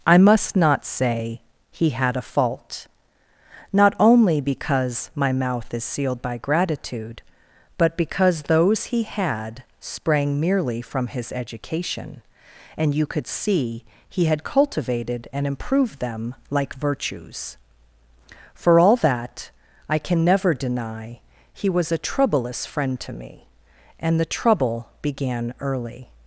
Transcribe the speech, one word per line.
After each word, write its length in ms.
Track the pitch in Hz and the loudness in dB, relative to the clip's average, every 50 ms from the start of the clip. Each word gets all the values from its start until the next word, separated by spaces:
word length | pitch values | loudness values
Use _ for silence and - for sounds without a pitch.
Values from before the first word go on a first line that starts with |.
| _ | _
I 120 | - 170 | 6 8
must 380 | 180 190 202 214 214 - - - | 8 8 8 6 6 2 0 2
not 280 | 190 170 156 143 - - | 2 4 4 2 0 -2
say 580 | - - - 131 123 117 117 113 117 113 - _ _ _ _ _ _ | -10 -4 -2 -2 -2 0 -2 -4 -6 -8 -10 _ _ _ _ _ _
he 220 | - - - 156 | -4 0 0 0
had 260 | 120 117 131 127 123 | 0 0 0 0 0
a 60 | 127 - | -2 -6
fault, 640 | - - 147 131 117 127 - _ _ - - - _ _ _ _ _ _ _ _ _ _ _ _ _ - - - _ | -2 0 0 0 0 -2 -6 _ _ -16 -16 -16 _ _ _ _ _ _ _ _ _ _ _ _ _ -20 -20 -12 _
not 220 | - 196 202 202 202 - | 4 6 6 6 6 6
only 420 | 208 226 240 240 226 190 160 147 | 6 6 8 8 6 4 4 2
because 720 | 131 139 135 - - - 143 131 131 127 120 - - - _ | 0 -2 -4 -4 -2 0 0 0 0 -2 -4 -8 -12 -10 _
my 180 | 147 139 135 | -2 -2 0
mouth 400 | 131 131 131 127 127 120 117 - - | 0 0 0 -2 -2 -4 -6 -6 -6
is 80 | 117 - | -8 -6
sealed 400 | - - - 139 131 127 123 - | -6 -6 -4 -2 -2 -2 -4 -6
by 160 | 123 123 117 | -6 -6 -6
gratitude, 840 | - - 147 165 185 170 156 - - - 127 113 110 117 113 - _ - _ _ _ _ _ _ _ _ _ | -2 0 2 2 2 0 -2 -6 -6 -8 -8 -8 -8 -10 -12 -16 _ -20 _ _ _ _ _ _ _ _ _
but 200 | - 165 160 - | 2 2 2 2
because 460 | - 165 - - - 190 185 170 156 147 | -2 -4 -4 0 2 2 2 2 0 -2
those 420 | - 160 160 170 190 220 - - | 0 2 4 4 4 2 0 -2
he 180 | - - 233 220 | -4 -4 -4 -4
had 600 | - - - 190 156 117 107 110 110 113 117 - _ _ _ | -4 -4 -4 -2 -2 -2 -4 -6 -10 -12 -14 -18 _ _ _
sprang 600 | - - - - _ 160 151 147 143 143 143 143 | -16 -14 -14 -6 _ 0 2 2 2 0 0 0
merely 420 | 156 175 196 196 160 123 113 117 | 0 0 0 0 0 -2 -4 -4
from 260 | 123 - - 135 127 | -6 -4 -4 -4 -4
his 240 | 117 - 131 117 - | -2 -4 -8 -6 -6
education, 920 | - 120 123 - - 110 - - 156 170 175 - - - 98 104 98 - _ _ _ _ _ - - - - - - | -6 -8 -8 -8 -10 -14 -8 -6 -6 -4 -4 -6 -8 -8 -8 -12 -14 -16 _ _ _ _ _ -20 -20 -20 -20 -16 -4
and 160 | - 156 147 143 | -2 0 0 2
you 120 | 151 156 | 0 -2
could 220 | - - 151 127 | 0 -2 -6 -6
see 560 | - - - - 214 202 160 131 117 117 113 _ - _ _ _ _ | -6 -10 -6 -2 0 0 0 0 -2 -6 -8 _ -16 _ _ _ _
he 180 | - 185 175 | -2 0 2
had 180 | 156 156 151 - | 2 2 0 -2
cultivated 840 | - - 269 294 285 - 160 120 - 123 120 117 120 120 120 120 - - | 0 2 2 2 2 0 -4 -2 -2 -2 -2 -2 -4 -6 -6 -8 -6 -4
and 140 | 143 143 143 | -4 -2 -2
improved 500 | 139 - - - 269 277 269 220 - - | -4 -6 -2 0 2 2 2 0 -2 -6
them 380 | 127 120 113 110 113 120 127 - _ - | -6 -6 -4 -6 -6 -8 -8 -10 _ -4
like 240 | 143 143 139 - - | -2 -2 -2 -2 -6
virtues. 840 | 131 143 147 143 - - - - 87 82 - - - - - - - _ _ _ _ _ _ _ _ _ _ _ _ _ - - - - - _ | -4 -2 -2 -2 -2 -6 -8 -8 -10 -14 -14 -14 -14 -14 -14 -16 -18 _ _ _ _ _ _ _ _ _ _ _ _ _ -20 -20 -20 -20 -20 _
For 240 | - - 175 170 170 | -2 4 6 6 8
all 180 | 170 196 240 240 | 8 6 4 4
that, 520 | - 143 127 120 120 - _ - - - _ _ _ _ _ _ - - | 2 0 0 0 -4 -10 _ -16 -18 -18 _ _ _ _ _ _ -6 -4
I 80 | 151 156 | -4 -4
can 260 | - - 180 170 160 | 0 0 2 2 4
never 300 | 175 185 190 - 185 151 | 4 4 4 4 0 0
deny 640 | 123 135 123 123 123 117 113 110 110 110 117 120 - _ _ _ _ _ _ | 0 -2 -4 -4 -4 -4 -6 -8 -10 -12 -14 -16 -18 _ _ _ _ _ _
he 160 | _ - - 190 | _ -2 -2 0
was 220 | 170 180 165 - | 0 0 0 0
a 80 | 165 160 | -2 -4
troublous 680 | - - - - 277 214 165 135 117 120 123 - - | -2 -4 0 2 2 2 2 0 0 -2 -8 -8 -12
friend 340 | - - 156 139 131 131 123 | -6 -4 -2 -2 -2 -2 -4
to 120 | - - | -6 -10
me, 360 | 113 113 120 - - - - _ _ _ _ _ _ _ - - _ - | -10 -12 -12 -14 -16 -20 -20 _ _ _ _ _ _ _ -20 -20 _ -4
and 220 | - 165 165 160 | -2 0 2 0
the 60 | 165 | 0
trouble 600 | - - - - 233 220 151 135 117 117 117 113 - _ _ | -2 -4 0 2 2 4 4 2 -2 -2 -4 -8 -12 _ _
began 520 | - 147 139 - 143 127 123 117 117 120 127 - | -4 -4 -2 -2 -4 -4 -2 -4 -4 -6 -6 -6
early. 480 | 139 139 135 127 117 117 117 117 127 - - - - | -4 -4 -4 -4 -6 -8 -10 -14 -18 -20 -20 -20 -20